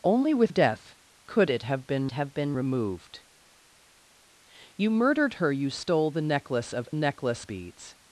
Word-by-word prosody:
Only 255 - +4
with 230 -5 +4
death - - +1 0.3
could 205 -5 +3
it 120 - -1
have 135 +2 -4
been 135 -1 -1
have 140 +2 -5
been 145 -1 -2
removed. 125 -9 -4 1.6
You 210 +2 +1
murdered 275 +6 +3
her; 165 -5 +1
you 140 0 -2
stole 155 +2 0
the 160 +1 -2
necklace 140 -5 -2
of 125 -1 -6
necklace 140 -5 -2
beads.'' 90 -5 -13
145 Hz, 150 wpm, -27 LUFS, 130-185 Hz, 1.6 s, Only